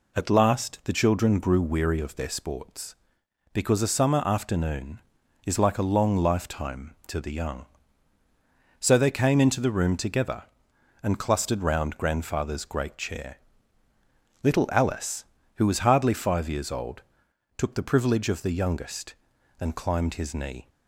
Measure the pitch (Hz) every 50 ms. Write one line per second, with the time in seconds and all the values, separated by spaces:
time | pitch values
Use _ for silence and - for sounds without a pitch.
0 | _ _ _ 104 95 - 104 110 110 110 117 - - - - - _ - 90 -
1 | - 110 110 - 113 110 104 92 87 95 92 92 87 78 80 80 80 82 80 80
2 | 76 69 - - 65 - - - _ 80 69 64 - - _ - - - - _
3 | _ _ _ _ _ _ _ _ _ _ _ 107 92 - 110 101 113 107 - -
4 | 135 135 147 147 - 98 104 104 - - 101 85 80 80 73 67 65 69 78 -
5 | _ _ _ _ _ _ _ _ _ 101 87 - 104 101 - - 95 95 101 104
6 | 107 107 101 92 85 85 87 87 - - - - 78 67 65 65 69 76 - _
7 | - - - 82 73 73 73 80 82 78 69 62 62 _ _ _ _ _ _ _
8 | _ _ _ _ _ _ _ _ _ _ _ _ _ _ _ _ - - 131 123
9 | 135 139 - - 131 135 139 139 135 135 - - 123 127 107 95 90 90 90 85
10 | - 107 - 131 127 - 117 117 - _ _ _ _ _ _ _ _ _ _ _
11 | - 107 95 - - - 110 - - - 117 101 90 82 78 80 78 76 - -
12 | - 80 78 82 80 - - 76 73 73 76 71 - _ - 76 69 71 - -
13 | - - 80 76 71 65 - _ _ _ _ _ _ _ _ _ _ _ _ _
14 | _ _ _ _ _ _ _ _ - 135 143 - 127 - - 110 131 87 - -
15 | - - - - - _ _ _ _ _ _ - 110 104 92 - - 120 127 139
16 | 127 123 110 - - 101 90 85 80 78 76 73 69 - 73 62 60 60 - -
17 | _ _ _ _ _ _ _ _ _ _ _ - - - - - 123 - - 131
18 | 120 127 117 113 107 - 95 - - 98 85 90 95 90 85 - - - - -
19 | - - - _ _ _ _ _ _ _ _ _ 87 82 80 - - 95 87 85
20 | 85 82 - - 80 71 - 76 69 69 65 62 - _ _ _ _